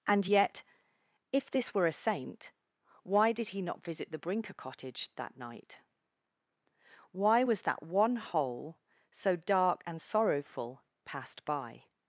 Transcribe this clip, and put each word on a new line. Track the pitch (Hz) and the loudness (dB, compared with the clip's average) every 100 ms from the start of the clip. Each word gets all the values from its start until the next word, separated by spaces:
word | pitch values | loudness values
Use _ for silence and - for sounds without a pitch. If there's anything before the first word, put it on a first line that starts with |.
| - | 4
And | 202 185 | 2 4
yet | 202 202 - - _ _ _ _ _ _ | 4 4 -2 -18 _ _ _ _ _ _
if | 269 - | -2 0
this | 269 - | -2 0
were | 208 170 | 2 2
a | |
saint, | - 226 180 131 - - _ _ _ _ - | 2 -2 -2 -6 -10 -16 _ _ _ _ -20
why | 185 202 220 | 0 4 4
did | 226 220 | 2 -4
he | 196 | -4
not | 180 - | -4 -6
visit | - 160 - | -8 -8 -6
the | 156 | -6
Brinker | 165 214 220 | -4 -4 -6
cottage | - 131 - 131 - - - | -10 -12 -10 -10 -10 -10 -8
that | 123 - | -10 -8
night? | 120 117 - - _ _ _ _ _ _ _ _ _ _ _ - - | -12 -12 -18 -20 _ _ _ _ _ _ _ _ _ _ _ -20 -14
Why | 185 208 233 | 0 4 6
was | 254 208 | 4 2
that | - - | 0 -2
one | 165 185 226 240 | -2 2 2 0
hole, | - 165 135 123 143 160 _ _ _ | 0 0 0 -4 -10 -14 _ _ _
so | - 196 | -2 0
dark | 175 - 190 185 - - | 0 2 4 4 2 -4
and | 165 | -6
sorrowful, | - 214 220 143 - - 120 131 _ _ | 0 2 4 2 -2 -8 -8 -10 _ _
passed | - 139 - - | -12 -10 -10 -10
by? | - 147 120 117 _ _ | -4 -4 -4 -12 _ _